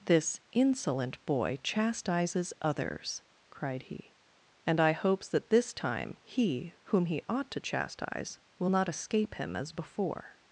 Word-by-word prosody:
"This 165 -2 +5
insolent 230 - +2
boy 130 -2 +1
chastises 180 -5 +1
others," 155 -2 -2 0.3
cried 130 -2 -5
he; - - -13 0.5
"and 165 0 +3
I 160 -1 +7
hopes 190 +3 +1
that - - 0
this 235 +2 +5
time - - -3
he 175 - 0
whom 190 -5 +4
he 165 -4 -1
ought 270 +4 -1
to - - -3
chastise - - -4 0.2
will 185 -1 +1
not 190 0 +4
escape 215 +7 0
him - - -5
as 145 +5 -4
before." 170 +3 -5
175 Hz, 145 wpm, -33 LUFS, 155-215 Hz, 0.5 s, I